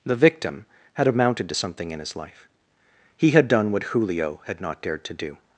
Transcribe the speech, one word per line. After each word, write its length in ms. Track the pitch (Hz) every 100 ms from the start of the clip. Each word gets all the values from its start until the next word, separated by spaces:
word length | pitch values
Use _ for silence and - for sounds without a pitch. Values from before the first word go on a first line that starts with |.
The 100 | -
victim 500 | 120 156 - 90 69 - _ _
had 140 | - 135
amounted 400 | 120 123 120 92
to 60 |
something 380 | - 95 85 85
in 80 | 78
his 160 | 76
life; 320 | 82 78 - _ _ _ _ _ _ _ _
he 140 | 160
had 180 | 156 127
done 220 | 117 107
what 120 | 101
Julio 560 | - 120 107 85 76 76 -
had 140 | 87
not 200 | 90 78
dared 220 | 87 78
to 80 | -
do. 260 | 85 80 71 _